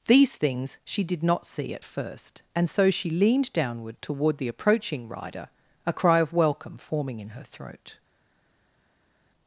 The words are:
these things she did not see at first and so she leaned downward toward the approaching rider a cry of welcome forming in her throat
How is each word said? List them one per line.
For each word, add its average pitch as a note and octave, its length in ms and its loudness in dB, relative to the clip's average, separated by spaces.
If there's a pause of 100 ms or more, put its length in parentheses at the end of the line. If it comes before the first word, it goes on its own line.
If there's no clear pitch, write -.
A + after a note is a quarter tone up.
these C4 280 6
things C3 480 -2
she - 200 -4
did D#3+ 180 -2
not E3+ 240 2
see B2+ 300 -8
at - 100 -14
first - 600 -10 (120)
and F3 140 2
so F#3+ 240 4
she - 180 -4
leaned A3 420 2
downward A#2 520 -4
toward D3 340 0
the B2+ 120 -2
approaching C3+ 600 0
rider - 400 -10 (380)
a E3+ 80 0
cry E3 260 4
of D#3+ 140 0
welcome D3+ 420 0
forming C3+ 440 -6
in G#2 100 -12
her B2+ 140 -14
throat - 540 -16 (1500)